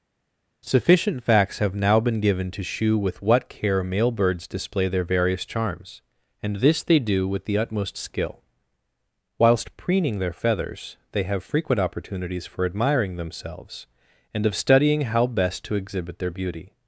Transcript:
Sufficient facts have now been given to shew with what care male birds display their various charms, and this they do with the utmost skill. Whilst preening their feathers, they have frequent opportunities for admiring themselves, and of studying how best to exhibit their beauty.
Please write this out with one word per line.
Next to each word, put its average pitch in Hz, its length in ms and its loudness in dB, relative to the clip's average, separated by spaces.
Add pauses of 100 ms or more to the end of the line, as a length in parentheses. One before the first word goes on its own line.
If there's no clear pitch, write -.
(640)
Sufficient 160 560 2
facts 104 360 2
have 98 160 0
now 101 260 4
been 113 220 -2
given 95 300 0
to 104 100 -8
shew 110 340 0
with 101 240 -2
what 110 300 2
care 95 340 -2
male 98 260 0
birds 95 380 0
display 95 400 -4
their 92 160 0
various 92 400 0
charms, 98 560 -6 (420)
and 104 140 -4
this 135 260 2
they 165 160 4
do 98 300 0
with 98 160 -4
the 101 140 -2
utmost 107 400 -4
skill. - 420 -6 (1000)
Whilst 117 380 4
preening 165 440 0
their 90 120 0
feathers, - 640 -4 (160)
they 101 120 0
have 95 200 -2
frequent 139 360 0
opportunities 90 680 -4
for - 180 -2
admiring 101 520 0
themselves, - 720 -10 (440)
and 107 140 0
of 101 100 2
studying 147 460 4
how 117 240 2
best 98 400 -2
to - 80 -2
exhibit 95 440 -4
their 90 120 -2
beauty. 87 420 -6 (160)